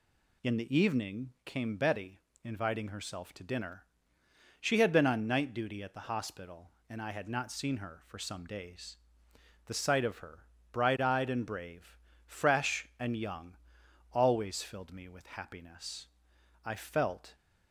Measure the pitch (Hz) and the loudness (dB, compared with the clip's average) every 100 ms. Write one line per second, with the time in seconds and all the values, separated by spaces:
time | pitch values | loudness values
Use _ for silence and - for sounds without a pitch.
0 | _ _ _ _ 127 117 117 139 208 135 | _ _ _ _ 0 0 2 4 6 4
1 | 98 104 131 _ - 135 117 101 147 110 | 0 -6 -8 _ -8 -4 -4 2 2 2
2 | 95 98 _ _ 117 104 113 110 104 101 | -4 -16 _ _ -10 -2 0 0 -4 -8
3 | - 95 90 - 92 123 92 92 _ _ | -8 -10 -10 -16 -6 -4 -4 -10 _ _
4 | _ _ _ _ - _ - 226 220 160 | _ _ _ _ -20 _ 0 4 8 8
5 | 139 117 110 127 139 113 107 101 98 107 | 6 4 4 2 2 -4 -4 -6 -8 -10
6 | - 110 - - 90 85 90 _ _ 113 | -4 -4 -4 -12 -14 -16 -18 _ _ -8
7 | 107 104 98 120 123 - 139 123 95 80 | -8 -8 -4 -4 -4 -4 -2 -2 -6 -12
8 | - 101 - 98 87 104 90 90 - - | -16 -10 -8 -8 -8 -8 -10 -14 -16 -18
9 | _ _ _ - - _ - 120 - 139 | _ _ _ -20 -20 _ -8 -2 2 4
10 | 117 - 82 80 _ _ _ 120 123 131 | 2 -4 -16 -18 _ _ _ 2 4 6
11 | 131 131 131 123 107 101 87 87 - - | 4 2 2 0 -2 -6 -8 -14 -20 -20
12 | - - _ - 151 139 139 - - - | -20 -20 _ 2 6 6 4 -2 -6 -6
13 | 123 117 107 87 85 92 - - - - | -4 -2 -2 -6 -10 -20 -20 -20 -20 -20
14 | - 120 127 120 98 - - 101 92 92 | -4 4 6 6 0 -6 -8 -10 -12 -12
15 | 90 90 - - 90 87 85 85 - - | -14 -16 -12 -12 -10 -12 -16 -14 -12 -12
16 | - _ _ _ _ _ 113 107 - 156 | -14 _ _ _ _ _ -8 -8 0 2
17 | 117 90 - - _ _ _ | 2 -2 -14 -20 _ _ _